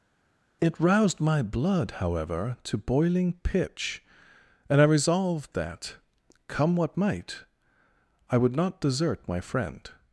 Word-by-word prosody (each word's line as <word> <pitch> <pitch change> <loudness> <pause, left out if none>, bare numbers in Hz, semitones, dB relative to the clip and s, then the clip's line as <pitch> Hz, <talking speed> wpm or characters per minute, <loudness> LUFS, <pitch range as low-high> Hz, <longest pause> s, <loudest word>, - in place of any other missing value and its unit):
It 165 -1 +1
roused 190 +1 +4
my 155 -1 +2
blood, 135 - -1
however, 85 +6 -4
to - - -3
boiling 170 - +1
pitch, 180 -6 -3 0.6
and 140 0 +4
I 150 - +10
resolved 155 0 +2
that, - - -7 0.5
come 160 +5 +1
what 170 0 -1
might, 180 - -3 0.8
I 125 - +2
would 125 +1 +3
not 185 +3 -1
desert 150 - -1
my 90 0 -3
friend. - - -5
155 Hz, 125 wpm, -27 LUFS, 125-175 Hz, 0.8 s, I